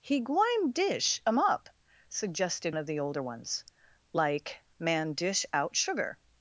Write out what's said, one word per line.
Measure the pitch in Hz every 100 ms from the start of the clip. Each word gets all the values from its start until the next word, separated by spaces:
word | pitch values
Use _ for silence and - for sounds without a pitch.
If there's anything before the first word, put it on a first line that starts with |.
"He | - 277
gwine | 240 320 453 466 320
dish | 269 392 135 - - -
em | 233
up," | 349 151 - _ _ - _
suggested | - 208 160 180 - 170
of | 156 147
the | 151
older | 143 143
ones, | 127 117 - - - _ _ _ _
"like | 160 151 147 - - _ _
man | 165 160 156
dish | 147 175 190 -
out | 143 143 -
sugar. | - 302 - - _ _